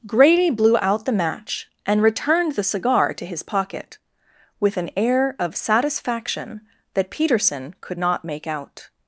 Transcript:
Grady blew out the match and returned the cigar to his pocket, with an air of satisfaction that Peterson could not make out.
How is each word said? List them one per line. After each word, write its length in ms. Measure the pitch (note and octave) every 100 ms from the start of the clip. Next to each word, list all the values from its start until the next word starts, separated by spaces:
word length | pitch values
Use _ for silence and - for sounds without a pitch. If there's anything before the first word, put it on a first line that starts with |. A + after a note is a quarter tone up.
| A3
Grady 420 | A3 D4 E4+ F4+
blew 280 | A3 A3 A3+
out 280 | F#3+ G#3+
the 60 | G#3+
match 580 | G#3 E3 D#3 - - - _
and 160 | - G#3
returned 520 | A3 A3 - E4+ E4+
the 100 | C#4+
cigar 500 | F#3+ G3+ A#3+ A#3 D3
to 120 | -
his 180 | F3 D#3+
pocket, 540 | - G3+ F#3+ - - - _ _ _ _ _ _
with 180 | G3+ G3
an 120 | F3 -
air 380 | A#3 B3+ C4+ C4
of 160 | F3
satisfaction 1040 | - - A3 D4 - - A#3 A3+ - C3 G#3+ _ _ _
that 160 | - F#3+
Peterson 680 | - D#4 A3 - C#3 C3 -
could 180 | - E3+
not 280 | F3+ F3+
make 220 | E3 D3+ D#3+
out. 420 | D3+ C#3 - - _